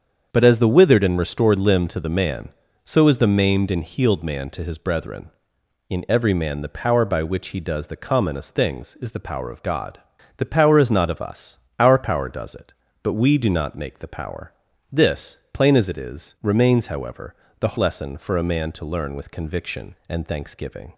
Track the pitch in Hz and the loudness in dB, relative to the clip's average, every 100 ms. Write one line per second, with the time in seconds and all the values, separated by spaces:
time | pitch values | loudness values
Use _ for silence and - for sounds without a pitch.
0 | _ _ _ 120 120 113 117 139 180 113 | _ _ _ 4 6 6 4 6 8 6
1 | 92 90 87 - 113 98 98 92 87 - | 4 0 -2 0 2 4 4 2 0 -4
2 | 78 87 87 60 52 _ _ _ - 160 | -2 0 -2 -4 -10 _ _ _ -2 4
3 | 156 123 113 101 98 98 98 90 80 - | 4 4 2 4 2 2 0 -2 -4 0
4 | 123 92 82 71 69 - 82 78 - 82 | 0 2 -2 -6 -8 -8 -8 -6 -2 -4
5 | 65 50 - _ _ _ _ _ _ 90 | -4 -14 -14 _ _ _ _ _ _ -6
6 | - 117 113 90 78 73 73 - 120 120 | 0 2 2 0 0 -4 -8 -6 0 0
7 | 107 85 80 92 - 98 80 78 76 80 | 2 -2 -2 -4 -6 -8 -6 -6 -6 -12
8 | - 131 92 69 - - 104 65 - - | -2 0 0 -4 -6 -2 -2 -4 -14 -14
9 | 120 - - 69 62 58 92 76 50 - | -10 -10 -8 -8 -8 -8 -6 -6 -6 -16
10 | _ _ _ _ 123 160 151 151 120 101 | _ _ _ _ -2 2 6 6 6 2
11 | 82 80 - - - - _ - 123 131 | 2 -2 -8 -10 -16 -18 _ 2 4 4
12 | - 78 65 65 53 - - _ _ _ | 2 -4 -4 -8 -12 -14 -20 _ _ _
13 | 107 104 131 147 117 85 73 - 71 _ | -4 2 2 4 2 0 -2 -6 -12 _
14 | 80 - 55 50 - _ _ _ _ 135 | -14 -10 -10 -12 -16 _ _ _ _ 2
15 | 117 71 - - _ - 139 135 92 76 | 2 2 -10 -16 _ 0 4 4 2 -6
16 | 64 69 - _ 107 107 123 120 - 71 | -10 -12 -16 _ -2 2 4 2 0 -8
17 | 60 - 58 _ _ _ - - 92 - | -8 -12 -18 _ _ _ -6 0 -2 -2
18 | 73 69 - 90 85 85 80 - 78 85 | -10 -10 -4 -2 0 -2 -4 -8 -6 -6
19 | 73 69 - - 80 85 - - 50 - | -6 -8 -10 -10 -6 -6 -8 -12 -14 -20
20 | - 85 78 76 71 - 71 - 50 | -8 -8 -6 -8 -8 -10 -12 -12 -16